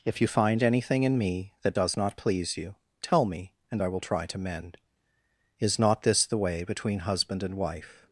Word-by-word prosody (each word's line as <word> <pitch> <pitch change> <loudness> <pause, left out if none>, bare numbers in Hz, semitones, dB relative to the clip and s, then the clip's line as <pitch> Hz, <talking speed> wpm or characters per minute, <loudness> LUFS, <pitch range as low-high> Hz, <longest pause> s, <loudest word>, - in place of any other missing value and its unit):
If - - -3
you - - +4
find 110 +1 +2
anything 125 +2 +3
in 130 0 +3
me 95 -2 -3
that 100 - 0
does 90 -1 +1
not 100 -1 -1
please 90 -2 -2
you, - - -9 0.3
tell - - +4
me, 95 +1 -8
and 110 -4 -2
I 90 - +1
will 95 0 -3
try 85 -1 -3
to 100 - -7
mend. 90 -2 -8 0.8
Is 105 +1 +2
not 110 +1 +4
this 95 -6 +6
the 115 - -1
way 90 -4 -2
between 100 +2 -3
husband 95 +1 -1
and 95 0 -5
wife 100 - -7
95 Hz, 205 wpm, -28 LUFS, 90-110 Hz, 0.8 s, this